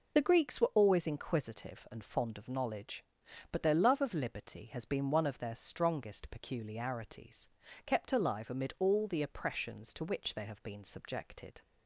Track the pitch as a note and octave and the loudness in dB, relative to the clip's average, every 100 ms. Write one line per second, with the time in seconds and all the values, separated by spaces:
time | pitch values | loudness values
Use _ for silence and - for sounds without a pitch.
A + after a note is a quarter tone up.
0 | _ D4+ D4 F4 C#4+ - - - G3+ F#3 | _ 2 6 4 4 4 4 8 8 6
1 | E3 D3 - D#3 - - - G2 - A#2 | 2 -4 0 0 0 -10 -12 -14 -12 -12
2 | - - A#2 G#2+ G#2+ C3 B2 G#2+ G2+ - | -2 0 0 -4 -6 -4 -2 -4 -10 -14
3 | _ _ - - - F3 D#3+ D#3 A3 C#4 | _ _ -20 -18 -8 0 4 6 6 4
4 | C4+ E3+ B2 G#2+ - F2 A#2 B2+ - C#3 | 2 0 -2 -4 -10 -12 -8 -8 -2 0
5 | C#3 D3+ D#3 - A#2 A2+ - - E3+ D#3 | 2 2 2 -2 -6 -4 -4 0 0 0
6 | A2+ - - - - B2 G#2+ A2 A#2+ A#2+ | -4 -8 -8 -12 -6 -6 -4 -4 -4 -4
7 | G#2+ - - - - _ - - - - | -8 -12 -12 -8 -8 _ -20 -18 0 0
8 | - B3+ D#3 G#2+ A#2 C3 C3+ - F#3+ G#3 | 2 2 2 0 -4 -2 -4 0 4 4
9 | G#3+ E3 C#3+ - D3 - - G#2 G#2+ - | 2 -2 -2 -4 -4 -4 -6 -8 -8 -6
10 | F3 - - - G#2+ G#2 - G2+ G2+ - | -4 -2 -4 -4 -8 -8 -10 -8 -6 -6
11 | - B2 - - - - _ _ | -6 -8 -8 -14 -14 -16 _ _